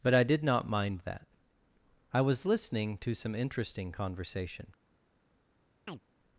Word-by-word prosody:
But 125 Hz, 0 st, +5 dB
I 125 Hz, -1 st, +9 dB
did 150 Hz, +5 st, +3 dB
not 135 Hz, -6 st, +3 dB
mind 100 Hz, -4 st, -1 dB
that; -, -, -9 dB, 0.9 s
I 130 Hz, -, +5 dB
was 135 Hz, +2 st, +3 dB
listening 120 Hz, -, +1 dB
to 115 Hz, +5 st, -3 dB
some 110 Hz, -1 st, -3 dB
interesting 115 Hz, -7 st, -3 dB
conversation. 90 Hz, -1 st, -6 dB
115 Hz, 120 wpm, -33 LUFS, 100-130 Hz, 0.9 s, I